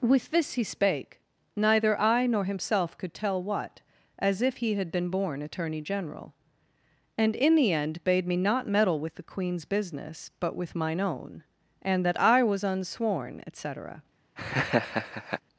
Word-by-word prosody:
"With 255 0 +3
this 335 -2 +2
he 245 - 0
spake, 200 -1 -1 0.3
neither 215 0 +4
I 230 +3 +4
nor 220 -5 +1
himself 190 -2 -1
could 185 -4 -7
tell 195 -3 -2
what, 205 +3 -5 0.4
as 195 +1 +1
if 255 0 +1
he 225 -3 0
had 190 -4 -3
been 180 -1 0
born 180 -6 -2
Attorney 155 0 -5
General; 185 0 -6 0.8
and 220 0 +3
in 315 +5 +5
the 240 - +5
end 155 +2 -2
bade 185 -1 +3
me 180 0 0
not 215 +7 +1
meddle 200 -7 +3
with 160 +1 -6
the - - -12
Queen's 180 -4 -4
business, 165 -6 -5
but 170 - -2
with 175 -1 -6
mine 160 +2 -1
own; 190 -4 -4 0.4
and 185 -1 +1
that 175 0 +1
I 245 +2 +7
was 200 -2 +1
unsworn, 195 +3 -2
et - - -14
cetera. - - -9
195 Hz, 160 wpm, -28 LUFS, 175-220 Hz, 0.8 s, I